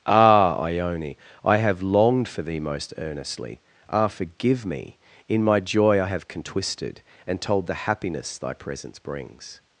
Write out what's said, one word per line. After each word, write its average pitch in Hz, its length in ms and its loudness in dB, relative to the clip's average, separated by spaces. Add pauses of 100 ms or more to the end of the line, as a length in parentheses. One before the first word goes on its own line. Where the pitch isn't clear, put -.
Ah, 104 580 8
Ione, 85 520 -4 (300)
I 101 120 4
have 101 260 0
longed 110 440 2
for - 140 -10
thee 80 180 -6
most 76 380 -8
earnestly. 69 640 -10 (260)
Ah, 107 200 0
forgive 110 580 -4
me! 76 320 -8 (300)
In 110 160 0
my 107 160 4
joy 104 420 2
I 92 60 -2
have 92 200 -6
contwisted, - 760 -8 (240)
and 92 120 -4
told 98 280 -2
the 90 180 -8
happiness 87 540 -4
thy 65 160 -6
presence 67 420 -12
brings. - 640 -14 (200)